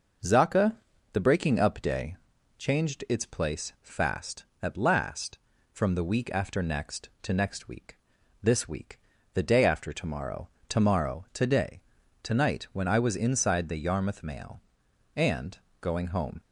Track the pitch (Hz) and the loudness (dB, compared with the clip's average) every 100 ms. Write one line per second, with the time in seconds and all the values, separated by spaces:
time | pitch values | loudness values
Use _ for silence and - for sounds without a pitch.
0 | _ _ 87 117 165 185 214 - _ _ | _ _ 4 4 6 4 4 0 _ _
1 | _ 101 92 170 165 113 101 - 78 65 | _ 0 4 4 4 4 4 2 -2 -2
2 | 71 90 _ _ _ _ - 143 160 131 | -4 -12 _ _ _ _ -2 0 -2 -6
3 | - 117 - - 78 76 - _ - - | -4 -4 -4 -2 -2 -2 -8 _ -14 -2
4 | 73 50 - - - _ 90 85 127 156 | -2 -2 -10 -14 -18 _ -6 0 2 2
5 | - - - - _ _ _ - 104 90 | 0 -8 -12 -14 _ _ _ -2 2 2
6 | 85 113 120 95 98 98 85 76 - - | 2 0 0 -4 -2 -2 -2 -2 -6 -12
7 | - _ - 92 98 - - - - _ | -14 _ -2 0 0 -4 -14 -16 -18 _
8 | _ _ _ _ 104 120 - 78 - - | _ _ _ _ 2 2 -2 -10 -12 -20
9 | _ _ _ - 76 120 104 78 - - | _ _ _ -4 2 6 6 2 -4 -8
10 | 82 73 67 50 - _ _ 113 104 95 | -6 -6 -6 -8 -12 _ _ 2 4 4
11 | 69 76 - - 127 131 - - _ _ | 0 -6 -12 -2 2 2 0 -8 _ _
12 | _ _ - 113 143 71 - 95 92 110 | _ _ -2 0 0 -2 -6 -4 0 2
13 | 120 98 117 131 - 87 82 80 80 95 | 2 0 0 2 2 0 0 -2 0 0
14 | 95 - 80 69 - - _ _ _ _ | 0 -4 -10 -10 -12 -16 _ _ _ _
15 | _ - 151 71 76 - _ _ 90 85 | _ -2 0 0 -6 -12 _ _ -2 -2
16 | 87 90 67 - _ | -2 -2 -4 -8 _